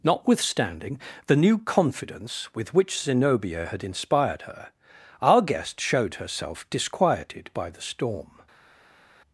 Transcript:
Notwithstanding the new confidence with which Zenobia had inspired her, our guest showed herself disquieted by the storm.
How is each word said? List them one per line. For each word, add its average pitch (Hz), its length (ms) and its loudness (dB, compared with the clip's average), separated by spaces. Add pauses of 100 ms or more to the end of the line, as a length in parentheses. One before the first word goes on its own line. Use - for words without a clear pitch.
Notwithstanding 131 960 0 (280)
the 147 80 6
new 202 240 6
confidence - 960 -2
with 113 180 -6
which 190 260 2
Zenobia 117 680 2
had - 160 -6
inspired 101 600 -2
her, - 260 -16 (520)
our 185 200 8
guest - 380 -4
showed - 360 0
herself - 560 -10
disquieted - 840 -2
by 87 160 -6
the - 120 -18
storm. - 600 -8 (920)